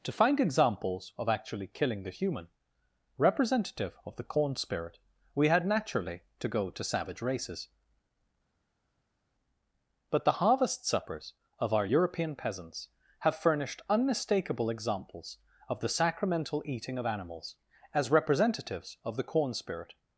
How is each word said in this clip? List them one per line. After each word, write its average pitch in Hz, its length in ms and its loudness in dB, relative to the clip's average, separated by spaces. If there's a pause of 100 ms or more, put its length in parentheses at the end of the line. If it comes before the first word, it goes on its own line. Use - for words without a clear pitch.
To - 80 -6
find 262 280 6
examples 127 760 2
of 110 120 0
actually 101 380 -2
killing 110 360 -2
the 92 140 -8
human 139 300 -2 (680)
representative 196 880 2
of - 120 -12
the - 80 -10
corn 143 320 0
spirit - 420 -6 (380)
we 151 140 4
had 170 160 4
naturally 117 560 -2 (180)
to 123 100 -4
go 104 200 0
to 95 160 -8
savage 90 380 -4
races; 123 460 -4 (2500)
but 147 140 0
the 147 180 2
harvest 254 420 2
suppers - 500 -4 (240)
of 110 140 0
our 104 140 4
European 160 500 0
peasants 90 540 -8 (300)
have - 160 2
furnished 147 560 0
unmistakable 208 800 0
examples 107 680 -6 (320)
of 110 120 -4
the 113 80 -2
sacramental 165 760 0
eating 127 320 -6
of 120 80 -4
animals 90 520 -6 (360)
as 131 160 0
representatives 156 960 2
of 110 100 -4
the 123 80 -2
corn 143 300 0
spirit. 85 400 -8 (240)